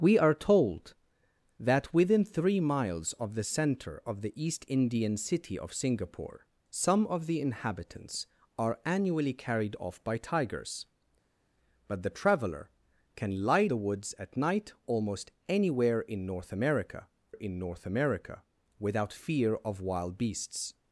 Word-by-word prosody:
We 190 Hz, +7 st, +9 dB
are 155 Hz, -4 st, +7 dB
told 155 Hz, -, +4 dB, 0.6 s
that 130 Hz, +7 st, +3 dB
within 195 Hz, +5 st, +7 dB
three 190 Hz, 0 st, +2 dB
miles 125 Hz, -, 0 dB
of 110 Hz, -2 st, -5 dB
the 110 Hz, -, -1 dB
center 145 Hz, +4 st, -1 dB
of 110 Hz, -3 st, -6 dB
the 105 Hz, -, -4 dB
East 160 Hz, +1 st, -3 dB
Indian 120 Hz, -5 st, +2 dB
city 165 Hz, +11 st, -2 dB
of -, -, -10 dB
Singapore, 115 Hz, -10 st, -3 dB, 0.2 s
some 195 Hz, +5 st, +4 dB
of 175 Hz, -5 st, -3 dB
the 165 Hz, -1 st, +1 dB
inhabitants 115 Hz, -, -5 dB, 0.3 s
are 115 Hz, +1 st, 0 dB
annually 165 Hz, -5 st, +1 dB
carried 115 Hz, -6 st, -2 dB
off 90 Hz, 0 st, -9 dB
by 110 Hz, 0 st, -1 dB
tigers; -, -, -3 dB, 1.0 s
but 100 Hz, -3 st, -5 dB
the -, -, -3 dB
traveler 190 Hz, -, +2 dB, 0.5 s
can 100 Hz, -1 st, -3 dB
lie 200 Hz, -, +6 dB
the -, -, +1 dB
woods 100 Hz, -2 st, -3 dB
at 95 Hz, +4 st, -12 dB
night 175 Hz, +10 st, +1 dB
almost 105 Hz, -4 st, -2 dB, 0.2 s
anywhere 135 Hz, -, +3 dB
in 105 Hz, -4 st, -6 dB
North 90 Hz, -1 st, -7 dB
America -, -, 0 dB, 0.2 s
in 100 Hz, -4 st, -8 dB
North 90 Hz, -1 st, -7 dB
America -, -, -1 dB, 0.3 s
without 105 Hz, 0 st, -1 dB
fear 125 Hz, -9 st, +1 dB
of 105 Hz, -4 st, -6 dB
wild 90 Hz, -1 st, -3 dB
beasts. 115 Hz, -3 st, -3 dB
115 Hz, 140 wpm, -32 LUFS, 100-160 Hz, 1.0 s, We